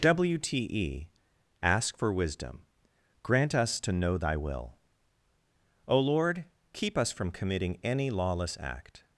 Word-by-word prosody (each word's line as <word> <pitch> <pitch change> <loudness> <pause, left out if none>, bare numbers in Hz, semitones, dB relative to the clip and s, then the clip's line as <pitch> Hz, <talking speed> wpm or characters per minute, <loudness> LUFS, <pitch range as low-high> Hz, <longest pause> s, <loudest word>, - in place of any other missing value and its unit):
W 170 +1 +5
T 145 -1 -1
e 90 - -3 0.5
ask 100 +7 +3
for 110 -3 +1
wisdom. 85 -5 -4 0.6
Grant 130 +5 +3
us 115 0 +2
to - - -2
know 90 0 +1
Thy 80 -3 0
will. 65 -5 -7 1.1
O 130 - +6
Lord, 160 +5 +2 0.3
keep 210 -5 -3
us 120 -2 +3
from 90 -7 -4
committing 95 -2 -3
any 135 +3 0
lawless 90 -4 -1
act. 65 -2 -10
100 Hz, 135 wpm, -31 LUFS, 85-135 Hz, 1.1 s, O